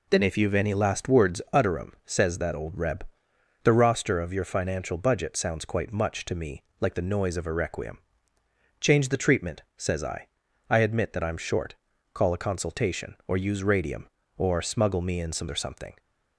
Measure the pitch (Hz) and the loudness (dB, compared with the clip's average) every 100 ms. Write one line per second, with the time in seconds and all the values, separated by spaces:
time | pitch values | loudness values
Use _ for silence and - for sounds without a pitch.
0 | _ 196 196 104 104 101 104 101 104 95 | _ 4 4 2 2 4 2 2 2 0
1 | - 127 95 90 - 143 107 76 50 _ | 6 6 6 2 0 2 2 -2 -6 _
2 | - - 95 87 87 76 78 78 82 - | -6 2 2 2 -4 -4 -6 -4 -4 -4
3 | - _ _ _ _ _ 120 117 117 113 | -10 _ _ _ _ _ 4 6 4 2
4 | - 90 85 95 90 98 92 92 - 85 | -2 -2 -2 -4 -2 -2 -2 -4 -6 -2
5 | 127 120 78 - 90 80 - 90 - 104 | 0 0 -2 -4 -4 -6 -4 -4 -4 -2
6 | 107 - - 87 78 67 _ _ 98 - | -2 -2 -6 -6 -6 -10 _ _ -2 -2
7 | 90 101 95 85 82 80 80 - 57 - | -2 0 0 -2 -4 -2 -2 -4 -10 -12
8 | _ _ _ _ _ _ _ _ - 147 | _ _ _ _ _ _ _ _ 4 4
9 | 131 135 - 123 87 76 _ _ - 78 | 4 0 2 2 0 -10 _ _ -2 -2
10 | 71 50 - _ _ _ _ 113 110 113 | -4 -8 -14 _ _ _ _ 2 2 0
11 | 98 90 82 82 - 110 - - _ _ | -2 -4 -4 -6 -4 -4 -4 -14 _ _
12 | _ - 95 87 - 92 82 - 98 - | _ 0 0 2 -4 -4 -6 -2 -2 -2
13 | - - - 92 98 101 98 98 76 55 | -10 -14 -4 -2 0 0 2 2 0 -8
14 | - _ _ - 92 87 - - 107 92 | -12 _ _ -2 0 0 -2 0 2 2
15 | 90 87 82 - 85 - - - - - | -2 -4 -4 -6 -6 -6 -6 -10 -16 -16
16 | _ _ _ | _ _ _